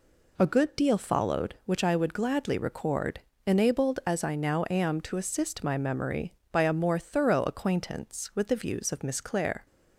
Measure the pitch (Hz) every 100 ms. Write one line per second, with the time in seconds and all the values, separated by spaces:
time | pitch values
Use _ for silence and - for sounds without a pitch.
0 | _ _ _ - 185 247 302 - 285 208
1 | - - 101 69 82 - - 180 180 170
2 | 165 208 233 285 254 135 - - 160 139
3 | - - _ _ - 190 226 247 269 262
4 | - 170 151 151 151 156 - 185 170 156
5 | - 185 185 - 311 - 151 135 135 131
6 | 131 143 175 _ _ 165 160 160 170 170
7 | - 285 285 147 - - 196 180 - -
8 | - - - - 208 247 - - - 143
9 | 139 - - 196 160 - - _ _